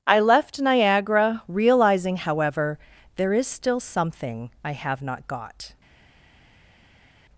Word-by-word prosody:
I 200 +2 +6
left 235 +7 +3
Niagara, 215 -3 +3
realizing, 200 -2 +3
however, 150 -2 -2 0.4
there 190 +2 0
is 250 +4 +1
still 250 -1 -3
something 140 - -6
I 150 - -5
have 135 -1 -6
not 130 -2 -9
got. - - -12
195 Hz, 105 wpm, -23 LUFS, 150-225 Hz, 0.4 s, I